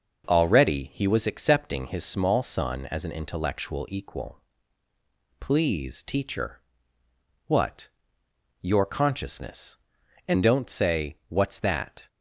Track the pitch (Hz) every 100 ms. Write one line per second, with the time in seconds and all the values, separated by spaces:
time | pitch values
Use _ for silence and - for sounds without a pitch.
0 | _ _ - 87 85 117 131 71 67 -
1 | 98 113 110 - - 147 - 69 65 90
2 | - 95 92 113 - - 65 64 65 90
3 | 87 - 78 82 76 - - 73 - 98
4 | - 69 57 - _ _ _ _ _ _
5 | _ _ _ _ - 147 160 87 65 -
6 | - 139 135 - 58 - _ _ _ _
7 | _ _ _ _ _ 147 64 - - _
8 | _ _ _ _ _ _ 90 104 98 -
9 | 143 131 - - - - - - _ _
10 | _ _ - 175 101 135 120 - 92 82
11 | 73 - _ 87 98 - - 80 - -
12 | - _